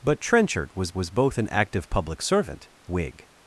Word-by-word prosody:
But 150 +1 +2
Trenchard 230 -5 +3
was 95 -2 -3
was 95 -2 -3
both 125 +5 +2
an 110 -3 0
active - - 0
public 80 +1 -3
servant 200 +2 0 0.2
Whig. 85 -7 -5
100 Hz, 175 wpm, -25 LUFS, -, 0.2 s, Trenchard